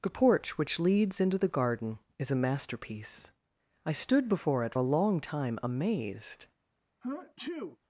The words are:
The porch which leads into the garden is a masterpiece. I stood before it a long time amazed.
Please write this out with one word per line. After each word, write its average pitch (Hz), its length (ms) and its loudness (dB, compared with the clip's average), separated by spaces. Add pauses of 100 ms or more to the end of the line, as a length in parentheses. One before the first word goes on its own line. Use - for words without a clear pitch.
The 196 60 0
porch - 480 4
which - 220 -2
leads 190 420 2
into 190 160 2
the 190 100 2
garden 117 520 0 (180)
is 135 140 -4
a 139 40 2
masterpiece. 127 960 -4 (540)
I 160 60 -2
stood 254 380 2
before 147 340 2
it 117 120 -2
a 127 60 2
long 160 380 2
time 131 440 -4
amazed. 123 840 -4 (1400)